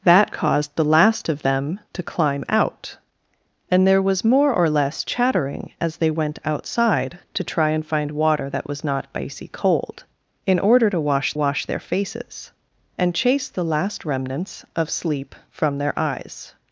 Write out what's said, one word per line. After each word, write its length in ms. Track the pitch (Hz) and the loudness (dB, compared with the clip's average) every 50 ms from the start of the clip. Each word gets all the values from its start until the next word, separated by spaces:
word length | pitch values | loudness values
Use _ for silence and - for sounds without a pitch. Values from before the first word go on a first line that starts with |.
| _ | _
That 280 | 185 170 196 208 - | 6 6 6 6 2
caused 440 | - - - 151 143 147 151 - _ | -2 -4 0 0 0 0 0 -2 _
the 100 | - 156 | 0 2
last 440 | 147 156 160 170 139 - - - - | 4 4 6 6 4 2 0 -4 -4
of 140 | 147 143 - | -4 0 0
them 360 | 135 135 135 139 147 180 214 _ _ - | 0 0 0 -2 -4 -6 -8 _ _ -10
to 80 | - | -10
climb 420 | - - - - 160 147 139 139 - - | -8 -6 -2 0 0 0 0 -2 -4 -2
out, 480 | - 220 165 - - _ - - - _ _ _ _ _ _ _ _ _ _ _ _ _ _ _ | 0 0 0 0 -2 _ -16 -16 -16 _ _ _ _ _ _ _ _ _ _ _ _ _ _ _
and 160 | 185 185 185 | 2 4 6
there 160 | 190 190 196 | 6 4 4
was 220 | 190 196 190 190 - | 4 2 0 2 2
more 280 | 220 254 277 285 294 | 4 4 4 4 4
or 160 | - - 175 | 2 2 2
less 360 | 156 151 151 139 139 - - - | 2 2 2 0 0 -2 -6 -8
chattering 720 | - - - 240 262 - 180 139 139 143 - - - _ _ | -6 -2 0 0 2 2 0 -2 -2 -4 -6 -8 -10 _ _
as 180 | - 165 156 | -4 -4 -2
they 120 | - 165 160 | 0 0 0
went 300 | 151 160 156 151 151 - - | 2 0 -2 -2 -4 -4 -4
outside 760 | 160 151 135 - - - 233 233 226 165 131 123 135 - 175 _ _ _ | -4 -4 -4 -6 -6 -2 0 2 2 2 0 0 -4 -8 -14 _ _ _
to 80 | - 147 | -8 -8
try 260 | - - - 156 151 | -4 0 0 2 2
and 160 | 156 156 156 | 2 0 -2
find 260 | - 156 151 147 147 | -2 -2 -2 -2 -2
water 380 | 147 147 156 156 156 147 139 143 | -2 0 2 2 2 0 -2 -4
that 180 | 143 139 - | -4 -6 -4
was 160 | - 147 143 - | -6 -8 -4 -2
not 240 | 147 139 135 - _ - | -2 -2 -4 -4 _ -6
icy 340 | 123 131 143 - - - | -6 -6 -6 -8 -12 -12
cold, 580 | 156 - - - 190 175 - - - - - - _ _ _ _ _ _ _ _ | -12 -8 0 2 2 2 2 0 -6 -12 -16 -20 _ _ _ _ _ _ _ _
in 100 | - 185 | 0 0
order 320 | 180 - 208 240 254 240 208 | 2 4 4 4 4 4 2
to 100 | - 170 | 2 0
wash 360 | 147 147 143 139 135 - | 0 0 0 0 0 -2
wash 360 | - 151 151 143 139 - - | -2 0 0 0 -2 -2 -4
their 140 | - - - | -4 -6 -6
faces, 680 | - - 175 190 202 - - 50 - _ - - - - _ _ _ _ _ _ _ _ _ | -4 -2 -2 -2 -2 -4 -6 -10 -10 _ -12 -18 -18 -18 _ _ _ _ _ _ _ _ _
and 160 | - 180 180 | -2 0 0
chase 360 | 170 - - 247 269 277 - - | 0 0 0 0 0 0 -2 -6
the 160 | _ 190 170 | _ -4 -2
last 420 | 165 156 151 170 208 - - - | 0 0 0 -2 -2 -6 -6 -4
remnants 580 | 156 135 131 131 127 131 147 190 - - - - _ _ | -2 -2 -2 -2 -4 -4 -6 -6 -8 -10 -20 -20 _ _
of 140 | 165 160 - | -4 -4 -2
sleep 460 | - - - 160 151 139 135 _ - - _ _ | -4 -4 -2 -2 -2 -2 -4 _ -14 -20 _ _
from 260 | _ - 160 147 139 | _ -2 0 0 0
their 200 | 139 143 143 - - | 0 -2 -2 0 0
eyes. 560 | 160 147 135 - - - - - - - _ _ _ _ | -2 -2 -2 -6 -8 -12 -14 -16 -18 -20 _ _ _ _